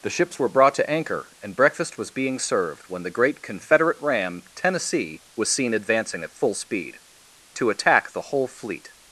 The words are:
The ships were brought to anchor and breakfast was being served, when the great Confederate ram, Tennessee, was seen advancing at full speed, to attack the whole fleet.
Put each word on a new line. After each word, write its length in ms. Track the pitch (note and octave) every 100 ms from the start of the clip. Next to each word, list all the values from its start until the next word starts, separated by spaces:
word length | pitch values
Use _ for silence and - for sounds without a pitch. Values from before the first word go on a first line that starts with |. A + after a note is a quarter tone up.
The 60 | G#2
ships 320 | - F3+ -
were 80 | B2
brought 260 | C3 C#3 -
to 140 | -
anchor 460 | D#3 D#3 E2+ - -
and 140 | G2+ F2+
breakfast 420 | C#3+ - E3 -
was 120 | G#2
being 300 | - C3+ B2+
served, 440 | - A#2 E2+ C#2+ -
when 160 | F2+
the 60 | F2
great 320 | G2 B2+ C#3+
Confederate 560 | - F#2+ - D#3 D#3+ -
ram, 440 | D3 A#2+ F#2 F2+ - -
Tennessee, 680 | F#3 F3+ - E3 E2+ D#2 _ -
was 140 | -
seen 240 | - B2
advancing 480 | A2 G2+ A2+ G#2 F#2
at 80 | D#2
full 220 | - C3
speed, 460 | G2 - G#2 C#2 - - _ _ _ _ -
to 140 | A#2+
attack 420 | G2+ F3 D#3+ -
the 100 | F2+
whole 240 | - C#3+ C3
fleet. 460 | - A2+ E2+ - - _